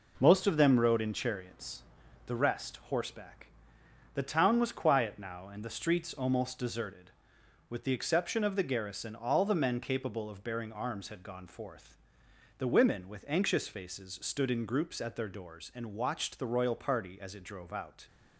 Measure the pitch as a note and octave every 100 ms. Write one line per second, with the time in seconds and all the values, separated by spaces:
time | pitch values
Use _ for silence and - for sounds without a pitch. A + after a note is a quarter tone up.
0 | _ - C3+ F#3+ G3+ D3+ C#3+ B2 A#2 A2+
1 | A2 G#2 B2 G2+ F#2 - - - - -
2 | - - - A#2+ C#3 G#2 - - - B2+
3 | - - F2+ - - - - - - -
4 | - - C3+ D#3 F#3 A#3+ A#3 - D#3+ C3+
5 | A2+ G#2 G2 F2+ F#2+ G2+ A2 - E3+ F3
6 | E3+ - C3 C3 B2 - B2 G#2 G#2 F#2
7 | F2+ _ _ _ - _ _ A#2+ - C3
8 | - E3 F3 A3+ G#3 F#3+ D3+ B2 G#2 G2+
9 | A2+ A2+ A#2+ D3 G3+ F3+ C3 A#2+ - C3
10 | C3 A2 G#2+ G2 A#2 A#2 A2 G#2+ A#2+ G#2
11 | - G2+ F2+ F#2 F2+ - G#2 D#2+ - -
12 | _ _ - - - _ C3 D#3+ B3+ G#2
13 | F#2 G2+ - D#3+ G3+ E3+ - G2+ F2+ -
14 | F#2 - - - C3 A#2+ G#2+ C3+ D#3+ -
15 | A#2 A#2 G#2+ G2 F2+ E2 - B2+ A#2 G#2
16 | B2+ D#3+ - - B2 B2 B2 A2+ - B2
17 | F#2 F#2+ G2 G2 F2+ G2+ F2 G#2 D#2+ -
18 | - _ -